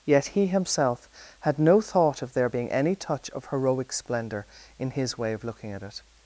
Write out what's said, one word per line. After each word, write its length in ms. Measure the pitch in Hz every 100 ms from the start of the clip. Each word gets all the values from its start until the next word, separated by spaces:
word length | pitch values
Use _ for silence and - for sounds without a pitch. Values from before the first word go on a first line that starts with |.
Yet 240 | - 143 -
he 200 | 202 196
himself 600 | 190 180 - 135 120 - - - -
had 180 | 165 143
no 200 | 156 202
thought 440 | 208 185 156 139
of 100 | 127
there 160 | 131 123
being 240 | 123 120
any 240 | 127 151
touch 340 | 190 - 147 -
of 160 | 135 -
heroic 440 | 139 131 131 127
splendour 560 | - - 120 113 107 104 - - -
in 140 | 131
his 280 | 143 127 -
way 160 | 113
of 100 | 110
looking 280 | 117 - 110
at 120 | 98
it. 200 | 101 - _ _